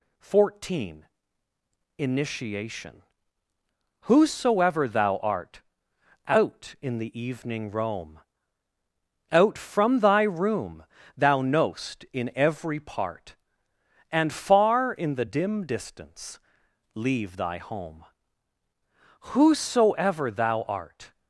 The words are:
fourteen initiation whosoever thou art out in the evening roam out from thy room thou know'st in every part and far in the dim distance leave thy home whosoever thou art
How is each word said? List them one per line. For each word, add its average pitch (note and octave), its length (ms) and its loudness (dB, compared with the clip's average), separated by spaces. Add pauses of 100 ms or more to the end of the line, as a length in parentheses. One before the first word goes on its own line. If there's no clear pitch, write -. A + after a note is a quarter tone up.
(180)
fourteen C#3+ 880 0 (880)
initiation B2 1040 -6 (960)
whosoever G3+ 880 4
thou G#2 300 2
art G2 440 -6 (640)
out - 540 0
in A#2+ 180 -6
the A2+ 200 -8
evening A#2 520 -8
roam G2 500 -6 (1080)
out F#3 260 4
from A#3 420 0
thy G#3 240 4
room E3 640 -4 (320)
thou C#3 240 4
know'st C3 720 -2
in A#2+ 220 -6
every D3+ 440 -2
part G2 560 -8 (760)
and D#3+ 220 0
far A3 600 4
in D3 220 -4
the B2 100 -2
dim F3+ 440 -4
distance - 760 -10 (540)
leave A2 420 -4
thy F2 220 -4
home E2 460 -12 (1160)
whosoever G#3 1080 2
thou A2+ 320 0
art - 500 -10 (180)